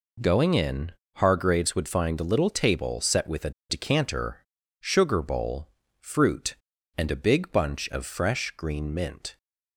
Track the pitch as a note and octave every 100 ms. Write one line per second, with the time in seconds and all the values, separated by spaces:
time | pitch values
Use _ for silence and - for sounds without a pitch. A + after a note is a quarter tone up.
0 | _ - F#2 F#2+ E3+ D3 D2 C2 E2 -
1 | _ - F#2+ F#2 F#2 E2+ E2+ - D#2 F#2
2 | E2 D#2+ E2 A2+ A2 - B2+ E2 B1+ A#1
3 | - F#2 - D#2 D2+ - _ - - D3
4 | C3+ B1+ A#1 - _ _ _ _ - -
5 | F3 F#2+ C2 B1+ A#1 C2 - _ _ _
6 | - - C3 C#2+ - - _ _ _ -
7 | D#2 C#2 G2+ D3 F#3 G#2 D2 C#2 - C2
8 | C2 - F2+ - - - D#2+ D2+ D2 D#2+
9 | F2 - - - _ _ _